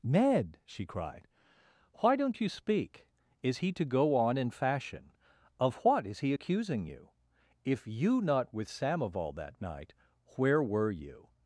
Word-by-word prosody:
"Ned!" 205 - +3
she - - -9
cried. - - -9 0.7
"Why 235 +4 +5
don't 275 -5 -1
you 210 - +1
speak? 205 +1 -3 0.4
Is 130 -1 0
he 185 +1 0
to 175 -1 -1
go 135 +2 +3
on 120 +1 +4
in 125 -3 0
fashion? 135 0 -3 0.5
Of 130 -1 +1
what - - +5
is 100 - -9
he 140 -1 +1
accusing 155 - -1
you? 75 -3 -15 0.5
If 135 -5 -1
you 185 - +2
not 140 - +1
with 110 -2 -6
Samoval - - -2
that - - -12
night, - - -10 0.4
where 140 +4 +4
were 110 -3 +1
you?" 75 -7 -12
135 Hz, 155 wpm, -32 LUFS, 115-185 Hz, 0.7 s, Why